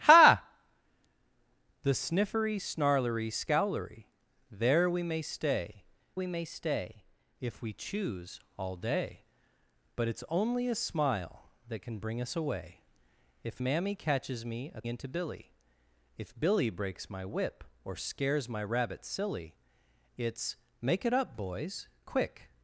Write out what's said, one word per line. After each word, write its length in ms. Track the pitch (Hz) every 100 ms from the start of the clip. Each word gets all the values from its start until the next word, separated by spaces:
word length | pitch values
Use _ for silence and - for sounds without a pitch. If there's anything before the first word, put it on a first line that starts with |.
Ha! 380 | - 330 302 113 - _ _ _ _ _ _ _ _ _ _ _ _ _
the 100 | 135
Sniffery, 640 | 135 - 170 208 220 220 208
Snarlery, 720 | - - 143 139 123 113 113
Scowlery! 760 | - - 151 202 131 90 - - _ _ _ _
There 400 | 98 117 156 180
we 140 | 175
may 180 | 170 160
stay 640 | 151 - 151 113 87 - - _ _
we 140 | - 185
may 180 | 170
stay, 580 | 165 - 165 131 90 - - _ _ _
If 200 | 120 -
we 120 | 113
choose, 640 | 104 - 208 180 92 87 - _ -
all 200 | 95 92
day; 480 | 110 160 120 - _ _ _ _ _ _ _ -
But 100 | 117
it's 160 | 113 -
only 400 | 170 226 247 247
a 80 | 226
smile 680 | - 160 143 104 87 - - _ -
that 160 | 110
can 160 | - 110
bring 220 | 110 117
us 160 | 120 170
away. 460 | 156 95 85 - _ _ _ _ _ _
If 180 | 120 -
Mammy 360 | 127 156 196
catches 500 | 208 - 135 - 120
me 260 | 117 117 139
A 80 | 113 117
into 200 | 123 131
Billy; 460 | 160 165 92 - _ _ _ _ _ _ -
If 240 | 107 113
Billy 300 | 156 208 120
breaks 400 | 92 98 92 -
my 160 | 95 95
whip, 400 | 151 185 - - _
Or 100 | 98
scares 540 | 90 - - 139 147 120
my 160 | 110
rabbit 400 | 104 120 113 90
silly, 520 | - - 202 110 80 _ _ _ _ _ _ -
It's 400 | 117 - - - _ _
"Make 240 | 120 190
it 80 | 233
up, 240 | 247 190 113
boys, 540 | 95 90 170 - - _ -
quick! 460 | 269 - - - _